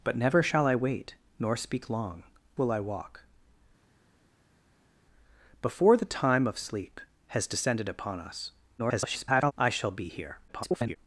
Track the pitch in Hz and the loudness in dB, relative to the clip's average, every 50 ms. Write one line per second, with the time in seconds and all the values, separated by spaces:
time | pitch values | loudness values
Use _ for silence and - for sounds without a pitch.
0 | _ 120 120 120 120 131 151 - - - - 156 147 135 127 120 127 135 131 - | _ -2 -2 0 0 4 4 4 4 4 2 4 4 4 2 2 0 -2 -2 -4
1 | - - - _ _ _ _ - 113 107 117 117 - - - 127 - - 113 110 | -8 -12 -18 _ _ _ _ -4 -2 -2 -2 -2 -2 -6 -6 -6 -4 -4 -4 -4
2 | 110 95 85 85 - - _ _ _ _ _ - 131 120 113 107 101 104 101 90 | -4 -6 -10 -12 -18 -20 _ _ _ _ _ -2 0 0 0 0 -2 -4 -6 -6
3 | - - - - - _ _ _ _ _ _ _ _ _ _ _ _ _ _ _ | -8 -12 -16 -20 -20 _ _ _ _ _ _ _ _ _ _ _ _ _ _ _
4 | _ _ _ _ _ _ _ _ _ _ _ _ _ _ _ _ _ _ _ _ | _ _ _ _ _ _ _ _ _ _ _ _ _ _ _ _ _ _ _ _
5 | _ _ _ - - _ - - - - - - - 120 - - 180 202 233 226 | _ _ _ -20 -20 _ -20 -20 -20 -20 -14 -6 -6 -6 0 4 6 6 6 6
6 | 220 - - - - 131 127 127 131 113 - - - - - 104 90 - - - | 4 -4 -4 0 2 4 4 4 4 2 0 -4 -10 -6 -6 -6 -6 -8 -14 -20
7 | - _ _ _ _ _ - 117 - - - 101 - 135 120 113 107 101 87 - | -20 _ _ _ _ _ -2 -2 -2 -2 -4 -2 0 0 0 0 -2 -6 -6 -6
8 | - 104 95 87 82 98 - - - - _ _ _ _ _ - 113 120 120 101 | -6 -6 -6 -6 -10 -12 -12 -12 -14 -14 _ _ _ _ _ -2 0 0 2 2
9 | - - - - - - 135 131 143 147 - - 127 123 - - - 104 95 95 | 0 -2 -4 -6 0 2 4 4 4 2 2 2 2 2 2 2 -2 -2 -2 -4
10 | 92 85 - - 82 73 - - - - - - - - 180 - 123 104 85 - | -8 -8 -8 -8 -10 -10 -10 -14 -16 -14 -10 -10 -2 -2 0 0 0 -4 -4 -8
11 | - | -10